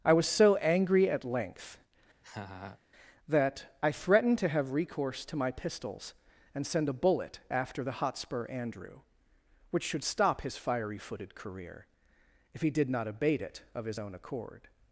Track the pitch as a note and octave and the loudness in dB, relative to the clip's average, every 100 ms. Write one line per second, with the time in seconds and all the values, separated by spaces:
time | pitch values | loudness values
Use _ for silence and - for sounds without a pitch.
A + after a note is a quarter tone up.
0 | D#3+ E3 E3 - G#3+ G3 D#3 F3+ F#3 F#3+ | 6 6 4 8 8 8 4 4 6 6
1 | F#3+ D3 B2+ B2 F#2+ - - - _ _ | 6 2 0 -2 -2 -8 -18 -18 _ _
2 | _ _ - A2 G2 F#2 G2 - _ - | _ _ -14 -12 -10 -12 -14 -16 _ -20
3 | - _ - D3 C3+ - - _ D3+ - | -20 _ 0 2 2 -2 -18 _ -2 -2
4 | - G#3 A#3+ A#3 F3 D3+ C3+ C#3 F3 - | 4 4 6 2 2 0 0 -2 -2 -2
5 | C3+ - - D#3 C3 - C#3 - A2 - | -4 -4 -6 -2 -2 -4 -8 -6 -10 -10
6 | - - _ _ _ C#3 C#3+ E3 D3 B2+ | -14 -18 _ _ _ -10 -4 -2 -2 2
7 | F3+ D3+ E2+ - _ B2+ B2+ - C3 A#2+ | 2 2 -2 -12 _ -4 -2 -6 -6 -2
8 | C#3 - - B2+ A2+ C3 A#2+ G2+ F#2 C3+ | -4 -4 -8 -6 -6 -6 -8 -8 -14 -16
9 | _ _ _ _ _ _ _ E3+ - D#3 | _ _ _ _ _ _ _ -4 -2 -4
10 | - - G3 C#3 C3+ - - B2 G#2+ G#2 | -4 2 2 2 -6 -6 -2 -2 -2 -6
11 | - G#2+ F#2+ - G#2 F#2 F2 E2+ - _ | -8 -10 -10 -12 -12 -10 -12 -14 -20 _
12 | _ _ _ _ _ - D#3+ D3 C3+ B2+ | _ _ _ _ _ -2 0 0 0 0
13 | G#2+ G#2+ D3 C#3+ F#2+ - - - A2 G#2+ | -2 0 0 0 -4 -12 -12 -8 -6 -8
14 | G#2 F#2 - C3 G#2 - - _ _ | -10 -12 -10 -8 -8 -16 -20 _ _